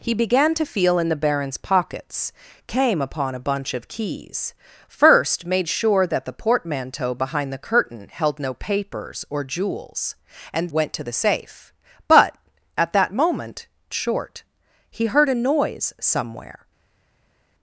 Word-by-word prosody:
He 235 Hz, -, -1 dB
began 255 Hz, +8 st, +3 dB
to 320 Hz, 0 st, 0 dB
feel 180 Hz, -9 st, +2 dB
in 165 Hz, -1 st, +1 dB
the 160 Hz, -3 st, -1 dB
baron's 145 Hz, -3 st, 0 dB
pockets, 185 Hz, -2 st, -1 dB, 0.3 s
came 245 Hz, -, +1 dB
upon 135 Hz, -1 st, -4 dB
a 125 Hz, -, -10 dB
bunch 140 Hz, -2 st, -2 dB
of 120 Hz, -, -7 dB
keys, 220 Hz, -2 st, -5 dB, 0.3 s
first 170 Hz, -, +6 dB
made 185 Hz, -1 st, 0 dB
sure 200 Hz, -1 st, +3 dB
that -, -, -2 dB
the -, -, -7 dB
portmanteau 140 Hz, -, -1 dB
behind 135 Hz, +2 st, -3 dB
the 135 Hz, -, -7 dB
curtain 120 Hz, -, 0 dB
held 150 Hz, -2 st, -2 dB
no 130 Hz, -2 st, -4 dB
papers 200 Hz, -, -5 dB
or 145 Hz, 0 st, -3 dB
jewels, 175 Hz, +9 st, -4 dB, 0.4 s
and 165 Hz, +2 st, -3 dB
went 155 Hz, -1 st, 0 dB
to -, -, -4 dB
the 120 Hz, -, -7 dB
safe. 115 Hz, -, -1 dB, 0.4 s
But, -, -, +8 dB, 0.4 s
at 170 Hz, 0 st, +1 dB
that 195 Hz, -1 st, +3 dB
moment, 325 Hz, +7 st, -1 dB, 0.3 s
short: -, -, -3 dB, 0.5 s
he 230 Hz, -, -2 dB
heard 290 Hz, +5 st, +4 dB
a 260 Hz, -, +2 dB
noise 280 Hz, +5 st, 0 dB
somewhere. -, -, -2 dB
170 Hz, 145 wpm, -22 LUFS, 140-225 Hz, 0.5 s, But